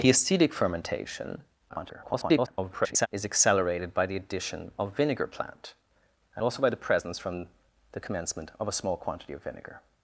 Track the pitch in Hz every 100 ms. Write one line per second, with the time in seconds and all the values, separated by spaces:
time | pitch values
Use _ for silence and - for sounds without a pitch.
0 | 127 127 - 185 151 - 95 87 - -
1 | - - - - - _ _ - - -
2 | - - - 156 123 - 95 - 101 -
3 | 117 101 104 - 113 98 90 87 87 95
4 | 92 95 95 92 - 85 82 - 101 98
5 | 147 131 - - - - - _ _ _
6 | _ _ _ - 117 - 131 - - 90
7 | 85 87 92 90 87 _ _ _ _ 107
8 | - 92 85 - 78 - 104 - 98 87
9 | - 80 - 71 - - 50 50 _ _